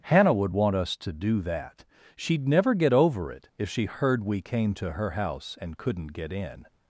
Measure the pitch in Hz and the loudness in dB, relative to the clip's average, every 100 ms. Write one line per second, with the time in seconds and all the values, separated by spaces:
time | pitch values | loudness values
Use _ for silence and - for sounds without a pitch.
0 | - 170 196 110 98 92 104 95 90 - | 6 6 6 4 2 2 2 2 -2 -6
1 | - 78 101 110 87 80 95 _ - _ | -8 -4 0 0 -2 -6 -8 _ -20 _
2 | - - - 165 135 156 226 214 156 123 | -20 -12 -4 -2 2 2 2 2 4 6
3 | 165 110 73 64 _ - 104 - 101 - | 4 2 -6 -10 _ -8 -4 -2 -4 0
4 | 135 127 101 101 - 117 107 98 92 78 | 0 0 0 -4 -2 -2 -2 -2 -6 -4
5 | 104 85 95 67 - - 87 80 135 90 | -4 -4 -4 -6 -10 -12 -12 -6 -6 -4
6 | 78 76 80 95 87 64 - _ | -8 -10 -8 -6 -8 -12 -20 _